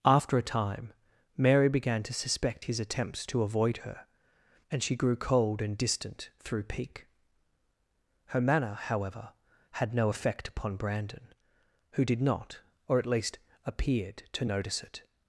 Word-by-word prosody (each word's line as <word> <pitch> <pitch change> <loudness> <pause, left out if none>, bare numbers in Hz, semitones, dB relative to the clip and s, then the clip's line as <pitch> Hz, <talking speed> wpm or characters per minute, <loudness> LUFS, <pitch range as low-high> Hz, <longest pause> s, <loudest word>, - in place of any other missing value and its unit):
After 140 -1 +7
a 120 - +2
time, 110 0 -3 0.4
Mary 135 +1 +8
began 125 -5 +1
to 125 - -7
suspect 130 0 -1
his 120 -1 -2
attempts 110 - -3
to 120 - +1
avoid 110 +2 +1
her, - - -12 0.6
and 145 - -1
she 130 - +1
grew 125 -1 +3
cold 115 -4 +2
and 105 -1 -3
distant 120 -1 -1
through - - -4
pique. - - -9 1.2
Her 130 - 0
manner, 130 -4 +3
however, 100 -4 -4 0.4
had 110 - -2
no 115 -3 +3
effect 105 - -1
upon 100 -3 -6
Brandon, 105 0 -5 0.6
who 135 - +2
did 125 -1 +1
not, 135 -2 0 0.3
or 125 - +4
at 120 - -2
least 115 -3 0 0.3
appeared 115 -8 -2
to 130 - -2
notice 100 -4 -1
it. - - -14
120 Hz, 150 wpm, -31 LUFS, 105-130 Hz, 1.2 s, Mary